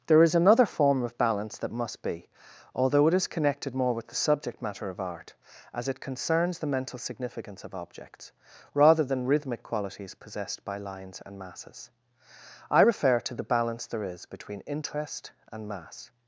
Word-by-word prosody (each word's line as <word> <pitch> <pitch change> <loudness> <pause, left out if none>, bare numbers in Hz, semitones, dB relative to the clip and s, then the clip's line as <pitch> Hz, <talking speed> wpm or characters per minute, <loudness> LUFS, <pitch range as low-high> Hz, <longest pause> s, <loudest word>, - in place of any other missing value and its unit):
There 160 0 +9
is 165 - +5
another 205 +9 +7
form 140 - +2
of 120 0 -6
balance 110 -3 0
that - - -5
must 120 0 -5
be 85 0 -6 0.5
although 140 +4 +4
it 160 - +4
is 185 0 +3
connected 145 -4 -1
more 125 -1 +1
with 115 -1 -7
the - - -15
subject 150 -2 0
matter 105 -2 -5
of 95 - -10
art, 90 -4 -7 0.4
as 120 +2 -4
it 135 - -4
concerns 165 +6 -1
the 155 - -4
mental 130 -2 -3
significance 115 -5 -8
of - - -11
objects 90 -2 -12 0.4
rather 155 +2 +7
than 130 -2 -2
rhythmic 135 -3 0
qualities 100 -3 -6
possessed - - -8
by 100 0 -6
lines 95 -2 -10
and 100 0 -14
masses; 95 -2 -13 0.8
I - - +8
refer 140 - +6
to 125 - -6
the - - -8
balance 115 -1 0
there 110 -3 -5
is 90 -2 -8
between 100 -1 -11
interest 150 0 -6 0.2
and 110 -1 -9
mass. 100 -6 -11
125 Hz, 175 wpm, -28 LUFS, 105-145 Hz, 0.8 s, There